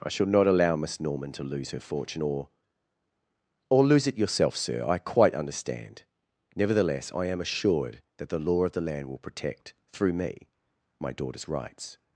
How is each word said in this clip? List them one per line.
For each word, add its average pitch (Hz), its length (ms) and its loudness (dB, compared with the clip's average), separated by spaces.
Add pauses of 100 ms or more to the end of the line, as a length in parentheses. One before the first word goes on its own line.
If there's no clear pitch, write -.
"I - 60 -6
shall - 160 0
not 98 220 6
allow 87 280 4
Miss 78 240 -6
Norman 71 340 -4
to 73 100 -10
lose 69 280 -6
her 67 80 -8
fortune 76 420 -6
or" 71 280 -4 (1200)
"Or 135 160 6
lose 139 220 6
it 135 100 -4
yourself, 92 380 2
sir. 60 300 -4
I 87 120 2
quite 98 380 4
understand. 67 680 -8 (520)
Nevertheless, 95 600 0
I 90 120 -2
am 90 120 -4
assured 76 640 0 (160)
that 73 120 -10
the 85 100 -2
law 87 260 2
of 87 80 -4
the 90 80 -2
land 73 260 -4
will 65 100 -10
protect, - 560 -10 (200)
through 92 200 2
me, - 340 -6 (520)
my 67 140 -6
daughter's 64 340 -8
rights. - 500 -8 (180)